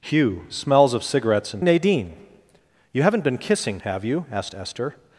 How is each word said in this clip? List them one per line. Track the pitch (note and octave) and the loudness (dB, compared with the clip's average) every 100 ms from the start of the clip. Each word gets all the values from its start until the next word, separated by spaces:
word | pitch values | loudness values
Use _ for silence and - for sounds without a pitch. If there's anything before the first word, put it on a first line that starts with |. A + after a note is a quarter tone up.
Hugh | - D#3 B2+ F2+ - | 0 2 2 -2 -10
smells | - D3 C#3 C#3 | -10 2 6 6
of | A#2 | 2
cigarettes | - C#3 A2+ G#2 - | -2 0 2 0 0
and | G#2+ | -2
Nadine, | F3+ E3+ F#3 E3+ F2 D#2+ - - _ _ _ _ _ | 2 4 2 0 -4 -14 -20 -20 _ _ _ _ _
you | B2+ | 0
haven't | E3+ A3 | 2 2
been | C#3+ B2 | -2 -4
kissing | - G#3 - F#2+ | -2 -2 -2 -6
Have | G#2 F#2+ | -6 -4
you?" | A2 D3+ C#3 | -4 -4 -4
asked | G#2 - | -6 -6
Esther. | F#2+ F2+ - C3 - _ | -12 -12 -8 -8 -8 _